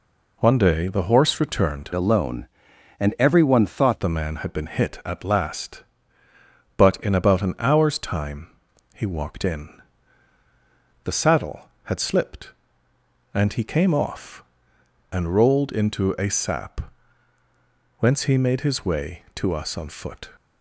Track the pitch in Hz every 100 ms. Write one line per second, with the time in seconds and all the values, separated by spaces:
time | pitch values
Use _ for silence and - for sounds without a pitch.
0 | _ _ _ _ 117 127 95 80 92 95
1 | 90 120 151 - 156 - 82 71 71 90
2 | 92 110 67 62 60 _ _ _ _ _
3 | 101 - 135 175 147 127 101 - 135 110
4 | 92 82 78 80 87 - 80 - 107 -
5 | - 87 92 101 80 - - - _ _
6 | _ _ _ _ _ _ _ - 95 -
7 | 107 95 101 92 98 - 123 156 156 -
8 | - 82 73 71 78 _ _ _ _ -
9 | 104 80 76 - 95 78 73 - _ _
10 | _ _ _ _ _ _ _ _ _ _
11 | - - 156 160 78 - - _ - 95
12 | - 190 - - - _ _ _ _ _
13 | _ _ _ 101 104 - 110 151 190 147
14 | - - - - _ _ _ _ _ _
15 | _ 92 85 95 120 139 139 107 104 -
16 | 95 - 101 - - 73 - - - _
17 | _ _ _ _ _ _ _ _ _ _
18 | 117 139 - 135 127 127 135 127 98 76
19 | 76 85 _ - 98 80 - - 76 -
20 | 73 - - - _ _